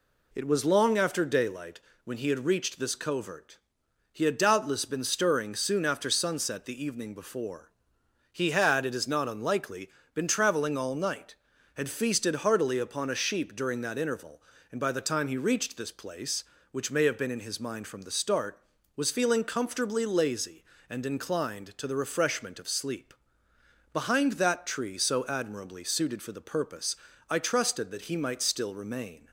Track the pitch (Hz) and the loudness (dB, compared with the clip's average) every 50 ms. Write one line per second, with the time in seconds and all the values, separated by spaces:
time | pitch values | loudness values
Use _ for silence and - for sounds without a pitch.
0 | _ _ _ _ _ _ - 127 131 143 147 139 127 156 185 202 220 233 220 208 | _ _ _ _ _ _ -10 -8 2 2 2 4 6 6 6 8 8 6 6 4
1 | 196 175 - 180 170 139 127 135 120 107 92 90 87 85 85 - _ _ _ _ | 2 2 2 0 0 4 4 4 4 2 -2 -8 -12 -14 -14 -18 _ _ _ _
2 | _ 120 123 113 135 147 139 131 123 156 190 180 - - - - 131 127 - - | _ -8 -6 -2 0 0 0 2 2 2 2 2 2 -4 -4 -4 -4 -4 -4 -4
3 | - 156 143 131 110 101 85 78 - _ - _ _ _ _ _ _ _ _ _ | -2 -2 -2 -2 -4 -6 -12 -14 -16 _ -20 _ _ _ _ _ _ _ _ _
4 | _ _ _ - 160 151 143 - 185 208 220 214 170 147 139 120 - - 139 131 | _ _ _ 2 2 2 4 4 6 6 6 6 4 0 -2 -2 -2 -4 -4 -4
5 | 123 - - - 180 180 156 123 107 104 104 - - - 202 196 160 151 143 - | -2 -2 0 2 4 4 4 2 0 -2 -4 -4 0 0 2 2 2 0 0 0
6 | - 131 - - - 170 165 143 - - 110 98 - - 123 120 147 147 123 120 | 0 0 0 0 0 0 -2 -2 -2 -4 -4 -6 -8 -10 -8 -6 -6 -6 -6 -6
7 | 113 107 101 101 98 - - 131 117 104 90 78 76 _ _ _ _ _ _ _ | -8 -8 -10 -10 -12 -8 -6 -6 -4 -4 -6 -10 -14 _ _ _ _ _ _ _
8 | _ _ _ _ _ _ _ - 175 165 147 190 196 165 139 135 131 131 120 123 | _ _ _ _ _ _ _ 0 0 2 4 4 4 6 4 4 2 0 -2 -2
9 | 110 123 147 151 139 120 110 104 113 160 202 190 - - 95 92 95 - _ - | -2 0 0 0 0 -2 -4 -4 0 0 0 0 -2 -6 -10 -10 -10 -12 _ -20
10 | _ _ _ 156 170 170 - - 214 214 180 151 147 151 147 135 131 127 135 147 | _ _ _ -4 -2 0 2 4 4 4 4 4 0 0 0 0 0 -2 -2 -2
11 | 190 196 147 - - - - _ _ _ _ _ _ _ _ - 139 135 - - | -2 -2 -2 -4 -10 -20 -20 _ _ _ _ _ _ _ _ -6 -4 -4 -2 0
12 | 226 233 202 - - 175 156 143 - 208 226 196 156 127 127 127 120 - - 143 | 0 2 2 2 2 2 0 2 4 4 6 6 4 4 2 0 0 -2 -4 -4
13 | 139 135 127 - - - 208 185 139 110 101 104 135 127 123 120 120 117 113 151 | -2 -2 -2 -2 0 0 0 0 -2 -4 -4 -4 -2 -2 -2 -2 -4 -4 -2 -2
14 | 160 156 123 - 87 80 71 - _ - - - - _ - 123 139 135 127 131 | -2 -2 -2 -6 -8 -18 -20 -20 _ -20 -20 -20 -20 _ -6 -2 -2 0 0 0
15 | 127 - 160 151 147 135 131 131 135 208 262 - - - - - 110 - - - | -2 0 0 0 2 0 -2 0 2 2 2 2 0 -6 -6 -8 -10 -10 -10 -12
16 | - 95 85 87 113 143 - - - _ _ _ _ _ - 131 131 - 135 147 | -12 -12 -10 -8 -6 -4 -4 -4 -6 _ _ _ _ _ -6 -6 -4 -2 2 4
17 | 151 143 127 - 139 127 123 117 104 113 101 - 120 117 113 110 107 - - 98 | 4 4 4 2 -2 -2 -2 -6 -6 -8 -6 -6 -4 -6 -6 -6 -8 -10 -12 -12
18 | 95 92 - - - - 208 160 110 101 - - _ _ _ _ _ _ _ - | -10 -4 -4 -2 2 2 2 2 0 -2 -8 -12 _ _ _ _ _ _ _ -2
19 | 147 - - 247 247 233 233 226 220 - - 233 247 247 - - 247 208 214 226 | -2 0 2 2 4 4 4 2 2 0 0 -2 -2 -2 0 -2 -2 0 0 0
20 | 226 214 190 175 160 143 123 107 - 90 82 - _ _ - - - _ 120 127 | 0 2 4 4 4 4 2 -2 -4 -8 -8 -20 _ _ -20 -20 -12 _ -8 -4
21 | 123 135 139 131 - - 180 175 151 117 104 101 98 98 - - - 131 135 139 | -4 -2 -4 -4 -2 -2 0 0 0 -2 -4 -8 -12 -14 -12 -10 -6 -4 -2 -2
22 | 139 - - 175 165 143 - - 110 95 90 - 92 - - - - 135 127 92 | -4 -2 2 2 2 2 2 -2 -6 -10 -12 -10 -6 -4 -4 -2 -2 -2 -4 -4
23 | - _ - _ _ _ _ _ _ _ _ _ _ _ _ _ _ _ _ 156 | -6 _ -20 _ _ _ _ _ _ _ _ _ _ _ _ _ _ _ _ -4
24 | - - 240 277 285 277 202 151 185 180 175 175 - - - - 123 101 95 92 | 0 2 2 4 4 2 4 4 4 4 4 2 -4 -6 -4 -4 -4 -4 -2 -2
25 | - - 139 127 127 - 139 131 123 107 104 101 95 92 92 90 87 - - - | 0 2 2 0 0 0 -2 -4 -4 -4 -8 -10 -10 -10 -12 -10 -6 -4 0 0
26 | 160 139 120 104 - - 101 95 - - - 156 147 - - 80 - - - - | 0 0 -2 -6 -8 -10 -10 -12 -10 -4 -2 -2 -2 -2 -6 -6 -6 -6 -6 -6
27 | - - - - _ - 156 170 170 - - 247 233 - - - 110 95 101 104 | -12 -20 -20 -20 _ -2 -2 0 0 2 2 2 2 2 0 -2 -4 -4 -6 -10
28 | - - 170 170 147 127 123 123 - - - - 117 104 95 101 101 104 120 131 | -6 -4 -2 -2 -2 -2 -2 0 0 0 0 0 -2 -4 -4 -6 -8 -6 -6 -6
29 | 120 95 82 76 - - | -6 -8 -12 -18 -20 -20